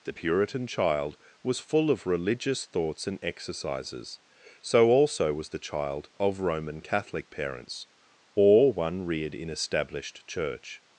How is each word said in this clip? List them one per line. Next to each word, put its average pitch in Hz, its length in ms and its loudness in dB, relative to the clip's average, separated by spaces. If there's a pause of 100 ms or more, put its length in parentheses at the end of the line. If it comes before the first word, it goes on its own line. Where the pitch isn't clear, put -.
The - 100 -8
Puritan 101 540 0
child 78 520 -2 (260)
was 123 160 -2
full 156 300 2
of 117 160 0
religious 98 600 0
thoughts 80 400 -4
and 98 160 -4
exercises, 67 960 -8 (420)
so 117 260 6
also 123 460 4
was 76 160 -6
the 80 80 -8
child 73 520 -6 (100)
of 98 200 0
Roman 78 400 -2
Catholic 92 500 -4
parents, 65 560 -8 (480)
or 107 380 8
one 90 320 -2
reared 78 300 -4
in 80 160 -8
Established 76 760 -6
Church. 69 560 -8 (160)